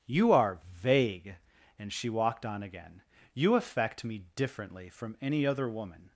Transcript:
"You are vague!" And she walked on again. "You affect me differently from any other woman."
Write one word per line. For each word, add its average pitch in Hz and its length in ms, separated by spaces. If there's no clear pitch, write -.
"You 220 240
are 107 300
vague!" 101 560
And 104 160
she - 160
walked 113 340
on 104 200
again. 87 400
"You 170 180
affect - 500
me 110 220
differently 92 540
from 110 320
any 143 240
other 135 240
woman." 107 460